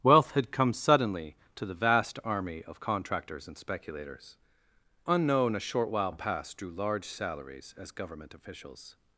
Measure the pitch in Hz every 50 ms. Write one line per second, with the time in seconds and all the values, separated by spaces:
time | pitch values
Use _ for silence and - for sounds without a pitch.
0 | - 127 147 156 147 - - 139 123 - - - 131 123 107 - - - 151 139
1 | 123 107 95 85 78 76 - _ _ _ _ - 113 95 92 85 113 117 117 117
2 | 104 - - - - 117 107 98 95 90 80 80 - - 82 - - - 107 98
3 | 90 - 98 85 - - 80 71 - - 90 - - - 95 87 - - 78 73
4 | 73 71 67 - - - - _ _ _ _ _ _ _ _ _ _ _ _ _
5 | _ - 175 175 165 143 139 135 127 117 107 101 - - - 127 117 107 110 107
6 | 98 92 85 80 - 107 92 76 71 - - - 101 90 82 90 101 107 107 104
7 | - - - - 104 90 78 73 67 67 67 67 - - - - 95 - - -
8 | 98 85 80 76 78 78 - 78 _ 101 90 - - 71 65 - - - - _
9 | _ _ _